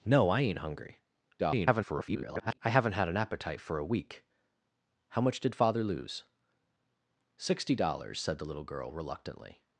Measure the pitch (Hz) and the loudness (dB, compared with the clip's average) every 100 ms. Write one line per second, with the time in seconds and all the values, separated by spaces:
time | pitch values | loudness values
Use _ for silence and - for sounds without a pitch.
0 | 107 139 90 107 131 85 76 73 - - | 6 6 6 4 2 0 -4 -8 -12 -18
1 | _ _ _ _ 85 123 87 113 104 71 | _ _ _ _ 2 4 4 4 2 -4
2 | - - - - 110 - 117 131 117 98 | -2 -4 -4 -6 -4 -2 4 4 4 0
3 | 87 95 110 - - 76 - 78 78 110 | 0 0 -2 -4 -6 -8 -4 -4 0 -2
4 | - - _ _ _ _ _ _ _ _ | -4 -18 _ _ _ _ _ _ _ _
5 | _ - 127 123 131 - 113 113 107 76 | _ 0 0 0 -4 2 2 2 -2 -4
6 | 58 - - _ _ _ _ _ _ _ | -6 -12 -14 _ _ _ _ _ _ _
7 | _ _ _ _ - 185 - 117 85 67 | _ _ _ _ -2 -2 0 2 2 0
8 | 55 - - 78 76 73 73 69 64 78 | -6 -6 -4 -4 -6 -8 -6 -8 -6 -8
9 | 76 69 - - 50 - _ | -8 -8 -10 -14 -18 -20 _